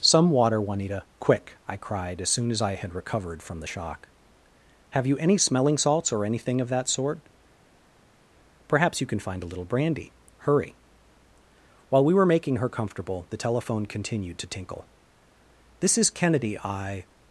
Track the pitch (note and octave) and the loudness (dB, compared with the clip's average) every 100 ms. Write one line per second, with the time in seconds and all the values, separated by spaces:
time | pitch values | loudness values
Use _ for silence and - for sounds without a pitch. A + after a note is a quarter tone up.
0 | - D#3+ F3 C#3 A2+ A2 G2+ G2 G2 G2 | 6 6 6 6 4 2 0 -4 -4 -6
1 | - _ - B2 - - - G2+ - G2+ | -10 _ 2 2 0 -16 -12 -12 -6 -6
2 | F2+ F2 F2+ - A#2+ A2 G#2+ F#2+ F2 F2 | -6 -6 -2 -2 0 0 -2 -2 -6 -8
3 | - A2+ F2 E2 - E2 D#2 G2 E2+ D2 | -6 -6 -6 -12 -12 -12 -10 -8 -10 -12
4 | - _ _ _ _ _ _ _ _ C#3 | -16 _ _ _ _ _ _ _ _ -2
5 | B2+ C#3 D#3+ G3+ - B2+ C#3 D3 D3 D#3 | 0 0 4 4 4 2 2 2 2 2
6 | - A2 G#2 A#2 - B2+ B2 B2+ B2+ - | 0 -2 -2 -2 -2 -2 0 -2 -2 -2
7 | C#3 D#3+ - _ _ _ _ _ _ _ | -4 -6 -14 _ _ _ _ _ _ _
8 | _ _ _ _ _ _ - D3 E3+ - | _ _ _ _ _ _ -2 2 2 0
9 | C3 G#2 G2+ F#2 F2 F2+ F2+ B2 D#3 C#3 | -4 -4 -4 -8 -8 -10 -4 -2 0 -2
10 | E2+ _ _ _ - C#3+ F#2 - _ _ | -8 _ _ _ 2 2 0 -14 _ _
11 | _ _ _ _ _ _ _ _ _ C3+ | _ _ _ _ _ _ _ _ _ 4
12 | C#3+ G3 F#3 E3 D3 A#2+ A#2+ - G#2+ - | 6 6 6 4 2 -2 -2 -2 -6 -6
13 | F#2 F#2 E2+ A2 A#2+ A#2+ - A2 G#2 G#2+ | -8 -8 -8 -4 -2 -2 -2 -4 -4 -6
14 | G2+ A2 F2+ E2+ - F#2+ F2+ - - _ | -6 -6 -6 -10 -10 -12 -10 -14 -16 _
15 | _ _ _ _ _ _ _ _ F#3 - | _ _ _ _ _ _ _ _ 0 2
16 | G#3+ - F3 D3+ A2+ G2+ G2+ G2 G2 G2 | 0 2 2 2 0 -4 -6 -6 -6 -10
17 | - _ _ | -12 _ _